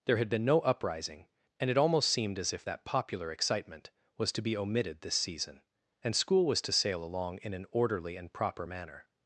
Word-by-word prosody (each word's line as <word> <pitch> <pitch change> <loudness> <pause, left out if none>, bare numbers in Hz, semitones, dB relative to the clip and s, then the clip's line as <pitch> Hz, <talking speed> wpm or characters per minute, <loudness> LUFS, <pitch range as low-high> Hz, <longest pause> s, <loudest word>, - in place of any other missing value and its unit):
There 125 - +4
had 120 -2 0
been 115 0 0
no 150 +5 +7
uprising, 80 -11 -2 0.3
and 130 - 0
it 125 - +2
almost 155 -1 +6
seemed 105 -5 +1
as 90 - 0
if - - -9
that - - -7
popular 80 -1 -3
excitement - - -2 0.3
was - - +1
to 115 - -4
be 110 -1 -1
omitted 100 -5 -2
this - - 0
season, - - -2 0.4
and 115 -2 -2
school 190 - +5
was - - +3
to - - -5
sail 90 -3 +4
along 90 +2 -6
in 105 - -7
an 95 +1 -8
orderly 110 -7 0
and 85 -2 -13
proper 85 - -3
manner. 90 -1 -12
100 Hz, 210 wpm, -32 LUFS, 90-120 Hz, 0.4 s, no